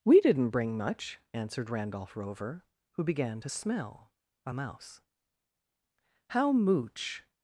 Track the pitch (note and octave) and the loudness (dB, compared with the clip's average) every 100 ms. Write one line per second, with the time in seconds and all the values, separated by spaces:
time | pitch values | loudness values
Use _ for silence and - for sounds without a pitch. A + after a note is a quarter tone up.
0 | G#3+ F4+ D#4+ D3 A#2+ B2 A2+ A2 G#2+ - | 10 8 8 4 2 0 -2 -2 -4 -6
1 | - - _ A#2 G#2+ - A2+ A#2 G#2 G2+ | -10 -14 _ -8 -6 -6 -4 -4 -4 -8
2 | F#2+ A2 G2+ G2+ G#2 F3 _ _ _ - | -10 -8 -8 -8 -10 -10 _ _ _ -6
3 | E3 D3 A#2+ A2 C#3 - G#3+ A#3 A2+ - | -4 -2 -4 -6 -8 -6 -4 -4 -6 -12
4 | - _ _ _ C3 B2 C3 - - - | -20 _ _ _ -10 -8 -8 -12 -20 -20
5 | _ _ _ _ _ _ _ _ _ _ | _ _ _ _ _ _ _ _ _ _
6 | _ _ _ A#3+ C#4+ C4 F#3+ F3+ A2+ - | _ _ _ 0 2 4 4 2 0 -10
7 | - - _ _ | -10 -10 _ _